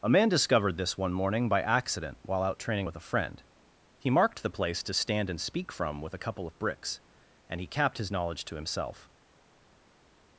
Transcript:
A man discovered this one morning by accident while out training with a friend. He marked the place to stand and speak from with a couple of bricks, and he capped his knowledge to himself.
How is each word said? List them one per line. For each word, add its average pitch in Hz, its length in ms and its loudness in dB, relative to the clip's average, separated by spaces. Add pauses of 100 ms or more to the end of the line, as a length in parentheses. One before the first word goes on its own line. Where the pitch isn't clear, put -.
A 107 60 2
man 202 200 8
discovered 110 480 4
this 90 200 -2
one 92 160 0
morning 98 340 2
by 101 140 4
accident 98 600 0
while 95 180 -2
out 95 160 0
training 101 300 -2
with 95 100 -6
a 82 60 -12
friend. - 420 -2 (560)
He 131 120 -2
marked 180 340 2
the 104 60 0
place 87 340 -2
to 95 100 -6
stand 107 340 0
and 85 120 -4
speak - 320 -6
from 76 280 -4
with 78 140 -8
a 92 40 -10
couple 98 280 -6
of 80 140 -10
bricks, - 420 -4 (480)
and 87 140 -6
he 92 40 -6
capped 147 300 0
his 101 160 -4
knowledge 87 360 -4
to - 100 -10
himself. 76 520 -6 (1300)